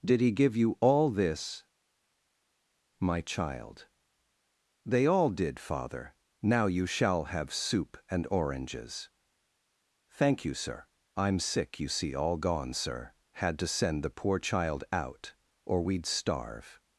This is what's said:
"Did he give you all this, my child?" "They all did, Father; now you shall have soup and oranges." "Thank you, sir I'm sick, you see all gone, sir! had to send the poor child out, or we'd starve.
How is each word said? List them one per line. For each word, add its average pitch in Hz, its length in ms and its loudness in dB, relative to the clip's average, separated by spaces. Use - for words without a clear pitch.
"Did 120 160 6
he 123 120 6
give 120 240 4
you 113 240 4
all 143 320 6
this, 90 520 0
my 85 220 0
child?" 67 640 -8
"They 123 220 2
all 170 240 4
did, 80 300 -2
Father; 64 560 -6
now 113 240 4
you 90 220 2
shall 90 380 0
have 76 280 -6
soup - 420 -4
and 87 220 0
oranges." 67 760 -4
"Thank 143 340 2
you, 69 120 -4
sir - 320 -10
I'm 98 220 2
sick, - 420 -2
you 73 100 -4
see 69 260 -4
all 80 220 0
gone, 76 360 -2
sir! 60 400 -6
had 82 260 -2
to 87 80 -2
send 80 340 0
the 73 80 -2
poor 98 300 0
child 82 520 -2
out, 71 420 -6
or 90 200 0
we'd 87 240 -2
starve. 57 760 -6